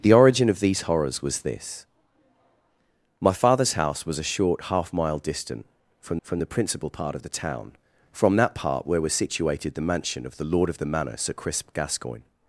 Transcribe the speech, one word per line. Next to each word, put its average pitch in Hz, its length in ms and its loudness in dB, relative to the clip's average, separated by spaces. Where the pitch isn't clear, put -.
The 104 100 8
origin 127 360 8
of 95 120 0
these 98 200 2
horrors 76 400 -2
was 69 200 -4
this: - 440 -8
My 95 140 4
father's 127 400 2
house 76 300 -2
was 80 140 -4
a 78 160 -4
short 90 300 0
half 90 280 -2
mile 80 280 -2
distant 64 480 -8
from - 220 -6
from - 180 -6
the 82 160 -4
principal 90 380 -4
part 73 240 -6
of 65 80 -10
the - 140 -12
town, 62 360 -8
from 101 240 4
that 117 180 2
part 67 320 -4
where 82 140 2
was 78 140 -2
situated 78 600 -2
the 78 140 -2
mansion 71 360 -4
of 65 100 -12
the 76 140 -6
lord 87 180 4
of 82 100 -6
the 76 140 -4
manor, 71 240 -4
Sir - 180 -6
Crisp - 400 -8
Gascoigne. 62 520 -8